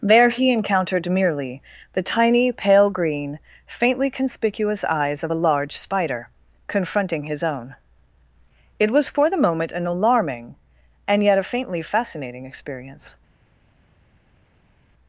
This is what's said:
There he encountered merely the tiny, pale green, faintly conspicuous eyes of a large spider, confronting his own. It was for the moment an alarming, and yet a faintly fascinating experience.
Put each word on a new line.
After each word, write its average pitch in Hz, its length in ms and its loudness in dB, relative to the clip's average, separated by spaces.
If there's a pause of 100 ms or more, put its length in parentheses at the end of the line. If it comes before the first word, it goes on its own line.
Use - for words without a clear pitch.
There 233 260 6
he 254 200 0
encountered 190 640 0
merely 147 500 -2 (320)
the 190 80 -2
tiny, 233 500 2
pale 202 380 4
green, 151 480 -4 (300)
faintly 254 420 0
conspicuous 214 760 -2
eyes 147 400 -2
of 160 80 -4
a 165 120 -2
large 143 360 0
spider, 147 520 -4 (400)
confronting 180 560 -2
his 151 180 -4
own. 135 320 -4 (1040)
It 214 120 2
was 269 180 4
for 294 200 2
the 349 120 0
moment 165 320 0
an 175 140 -4
alarming, 175 680 0 (500)
and 208 160 2
yet 202 160 4
a 190 60 2
faintly 185 400 -4
fascinating 135 640 -4
experience. 131 720 -10 (1900)